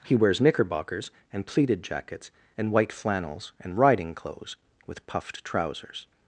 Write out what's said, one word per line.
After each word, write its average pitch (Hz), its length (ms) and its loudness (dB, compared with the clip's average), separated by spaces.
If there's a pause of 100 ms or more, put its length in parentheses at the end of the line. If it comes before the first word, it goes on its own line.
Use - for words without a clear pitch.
He 139 100 4
wears 107 260 4
knickerbockers 92 720 0 (200)
and 98 140 -6
pleated 123 380 0
jackets - 480 -10 (260)
and 107 160 -2
white 110 200 2
flannels 90 680 -4
and 90 160 -8
riding 104 380 4
clothes - 420 -12 (300)
with - 200 -12
puffed - 380 -8
trousers. - 640 -6 (180)